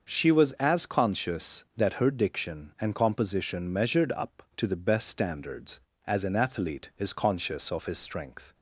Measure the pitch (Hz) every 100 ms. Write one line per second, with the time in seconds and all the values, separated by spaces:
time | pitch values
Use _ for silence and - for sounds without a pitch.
0 | - - 165 156 143 - 139 170 - -
1 | 117 92 - 82 - - - - 101 -
2 | 127 135 104 - - 78 76 - 110 104
3 | 113 104 101 98 - 90 87 92 117 170
4 | 151 - - - _ - 104 90 90 110
5 | - - 95 76 69 62 - - _ _
6 | - 101 95 101 127 - 85 71 - _
7 | 101 - 107 92 - 73 - 82 - 87
8 | - 87 69 - - _